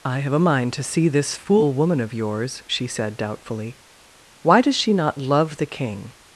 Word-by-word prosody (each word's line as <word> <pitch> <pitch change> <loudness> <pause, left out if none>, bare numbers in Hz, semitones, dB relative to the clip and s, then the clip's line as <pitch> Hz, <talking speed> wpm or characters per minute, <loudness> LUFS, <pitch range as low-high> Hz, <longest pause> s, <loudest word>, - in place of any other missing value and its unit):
"I 130 0 -3
have 140 0 -3
a 150 - +3
mind 135 -8 +2
to 140 - -5
see 165 +6 +1
this 145 -3 0
fool 200 -8 +3
woman 155 +3 +1
of 115 -1 -5
yours," 115 +2 -5
she 125 - -2
said 110 -3 -5
doubtfully. 110 +3 -8 0.6
"Why 175 +9 +7
does 275 +1 +2
she 220 -4 +3
not 150 -7 0
love 150 +3 +1
the 155 -2 -3
King?" 105 -9 -8
140 Hz, 200 wpm, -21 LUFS, 120-160 Hz, 0.6 s, Why